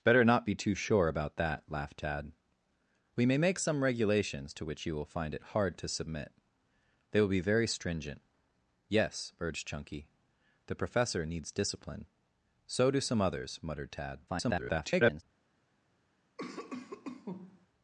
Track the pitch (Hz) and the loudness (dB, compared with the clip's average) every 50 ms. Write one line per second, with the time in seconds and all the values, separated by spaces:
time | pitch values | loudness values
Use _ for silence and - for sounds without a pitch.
0 | _ 113 117 127 117 117 120 117 - 107 95 - - 110 95 - - - 113 101 | _ 8 8 8 8 8 6 6 4 0 -2 0 0 0 0 0 0 2 4 4
1 | 87 80 71 80 76 73 _ - 85 80 76 - _ - 76 71 71 73 - - | 4 4 2 0 -4 -2 _ -2 0 0 -2 -4 _ -6 -6 -6 -6 -6 -8 -8
2 | - 76 73 73 73 76 - _ _ _ _ _ _ _ _ _ _ _ _ _ | -6 -4 -4 -4 -6 -10 -16 _ _ _ _ _ _ _ _ _ _ _ _ _
3 | _ _ _ - 120 123 131 139 165 185 190 - - 165 156 143 135 135 123 117 | _ _ _ 2 2 4 4 4 2 2 2 0 -2 -2 0 2 2 0 2 4
4 | 110 98 104 107 98 - - 71 69 73 - - 80 78 76 - - 85 78 73 | 4 4 4 4 2 0 -4 -8 -10 -10 -10 -8 -6 -6 -6 -4 -4 -4 -4 -4
5 | 73 - - 87 80 76 73 - - - - 110 101 90 80 - - 82 - - | -6 -4 -4 -4 -4 -2 -4 -8 -10 -2 0 2 2 2 -2 -4 -8 -8 -6 -6
6 | - 78 80 76 67 - _ _ _ _ _ _ _ _ _ _ _ _ _ _ | -6 -6 -6 -6 -8 -10 _ _ _ _ _ _ _ _ _ _ _ _ _ _
7 | _ _ - 104 107 95 98 95 82 101 107 113 117 110 - - - 92 85 80 | _ _ 2 4 4 4 2 0 2 4 4 4 2 0 -2 -4 -4 -4 -4 -4
8 | 71 73 67 - _ _ _ _ _ _ _ _ _ _ _ _ _ _ 101 107 | -6 -8 -10 -12 _ _ _ _ _ _ _ _ _ _ _ _ _ _ 2 2
9 | 98 76 - - - - _ _ 87 82 73 - - - - 73 73 - 78 71 | 2 2 -2 -8 -10 -12 _ _ -6 -6 -6 -6 -8 -8 -10 -10 -10 -10 -12 -12
10 | 73 _ _ _ _ _ _ _ _ _ _ _ _ - 92 - 95 - - 120 | -12 _ _ _ _ _ _ _ _ _ _ _ _ -10 -4 -4 -4 0 2 0
11 | 123 - - 95 80 80 85 82 - - _ - 101 - - - - 76 73 - | 0 2 0 -2 -2 -2 -6 -6 -8 -6 _ -2 -2 -2 -4 -8 -10 -12 -12 -12
12 | - _ _ _ _ _ _ _ _ _ _ _ _ - - - 127 131 135 139 | -14 _ _ _ _ _ _ _ _ _ _ _ _ -8 0 2 2 4 4 2
13 | - - 127 110 98 90 73 67 64 - - - - 80 76 71 69 64 - - | 0 0 2 2 2 2 2 -2 -8 -10 -12 -10 -8 -6 -6 -6 -8 -10 -8 -8
14 | 71 69 69 71 - _ 90 87 - 123 107 87 - - 82 80 - - - 92 | -8 -8 -10 -12 -8 _ -6 -2 0 0 0 0 -2 -2 -2 -2 -2 -2 0 2
15 | - 78 76 78 - _ _ _ _ _ _ _ _ _ _ _ _ _ _ _ | 2 2 2 0 -14 _ _ _ _ _ _ _ _ _ _ _ _ _ _ _
16 | _ _ _ _ _ _ _ - - - - - - - 269 247 - - - - | _ _ _ _ _ _ _ -14 -14 -12 -12 -14 -12 -10 -12 -12 -10 -12 -14 -12
17 | - 277 - - - 208 180 - - - - _ _ _ _ _ | -12 -14 -14 -12 -12 -12 -12 -12 -12 -18 -20 _ _ _ _ _